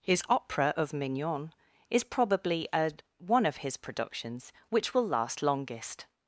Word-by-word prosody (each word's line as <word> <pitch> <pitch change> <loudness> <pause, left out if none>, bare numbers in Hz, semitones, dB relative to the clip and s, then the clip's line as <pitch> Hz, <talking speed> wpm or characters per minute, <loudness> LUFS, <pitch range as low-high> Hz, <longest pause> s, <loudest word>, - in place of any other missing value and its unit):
His 180 -2 +3
opera 145 +1 +3
of 155 -1 -1
"Mignon" 145 +2 -3 0.4
is 240 0 +4
probably 190 -11 +1
a 160 0 +2 0.3
one 225 +6 +4
of 150 - +1
his 135 -2 -4
productions 115 +1 -7 0.2
which 225 0 +1
will 250 -2 +4
last 115 - -1
longest. 135 -5 -2
155 Hz, 145 wpm, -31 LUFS, 135-190 Hz, 0.4 s, is